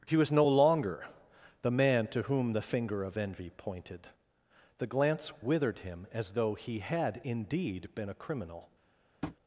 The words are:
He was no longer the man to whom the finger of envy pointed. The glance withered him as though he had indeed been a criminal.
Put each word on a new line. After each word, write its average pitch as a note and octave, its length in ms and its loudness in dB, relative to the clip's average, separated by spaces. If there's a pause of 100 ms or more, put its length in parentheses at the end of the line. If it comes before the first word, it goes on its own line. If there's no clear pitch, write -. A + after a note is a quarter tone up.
He D#3+ 100 4
was D3+ 140 4
no D3 140 6
longer C#3 640 4 (540)
the A#2+ 100 2
man B2 360 4
to A#2 160 -2
whom B2 300 0
the G#2+ 80 2
finger G#2 420 -2
of F#2+ 140 -6
envy F#2+ 320 -6
pointed. F2+ 580 -12 (680)
The B2+ 100 -4
glance C#3+ 560 0
withered C3 380 0
him F2+ 340 -10
as G#2 180 -4
though A2 220 2
he A2 260 -6
had A#2+ 440 -2
indeed A#2 720 -4
been G#2 140 -6
a G2 40 -8
criminal. F2 560 -10 (760)